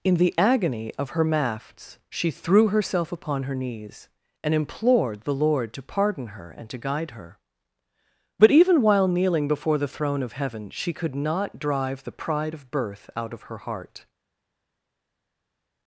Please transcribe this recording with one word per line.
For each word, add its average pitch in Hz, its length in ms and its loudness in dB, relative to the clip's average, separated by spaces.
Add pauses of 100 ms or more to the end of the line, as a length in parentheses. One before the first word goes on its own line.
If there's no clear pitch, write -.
In 185 120 4
the 170 200 2
agony 170 600 0
of 139 140 -4
her 160 120 0
mafts 147 760 -4 (100)
she - 220 -2
threw 202 380 4
herself 190 420 0
upon 143 320 -4
her 135 100 -4
knees 120 560 -8 (340)
and 156 80 0
implored 156 720 0
the 143 120 -2
Lord 139 400 0
to 135 100 -10
pardon 196 440 -2
her 95 220 -12
and 110 220 -14
to 123 80 -8
guide 143 320 -4
her. 98 260 -14 (1000)
But 220 100 10
even 330 320 6
while 202 260 6
kneeling 175 400 2
before 151 300 0
the 139 140 -2
throne 143 320 -2
of 120 100 -6
heaven 117 380 -6
she - 200 -6
could 151 220 -6
not 156 480 -4
drive 135 440 -4
the - 120 -10
pride 156 400 -4
of 139 160 -18
birth 110 460 -6
out 117 180 -6
of 113 100 -14
her 113 140 -12
heart. - 480 -10 (1800)